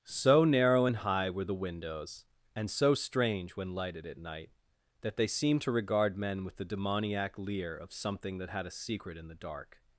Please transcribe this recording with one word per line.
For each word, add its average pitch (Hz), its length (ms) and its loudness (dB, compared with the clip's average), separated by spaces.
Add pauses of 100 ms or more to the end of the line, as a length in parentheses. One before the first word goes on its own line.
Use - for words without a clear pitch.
So 143 400 6
narrow 127 420 6
and 120 120 2
high 95 320 0
were 92 140 -2
the 98 100 -2
windows 82 720 -6 (300)
and 107 140 -2
so 143 240 4
strange 110 640 0
when 92 200 -6
lighted 87 300 -6
at 80 120 -10
night 80 320 -10 (520)
that 110 160 -4
they 113 100 4
seemed 147 340 2
to 131 100 0
regard 104 460 2
men 98 260 -2
with 92 120 -8
the 98 100 -6
demoniac 101 720 -2
leer 95 380 -4
of 80 180 -14
something 98 440 -4
that 90 120 -8
had 95 160 -6
a 87 60 -10
secret 98 460 -8
in 80 100 -14
the 82 80 -14
dark. 76 440 -12 (180)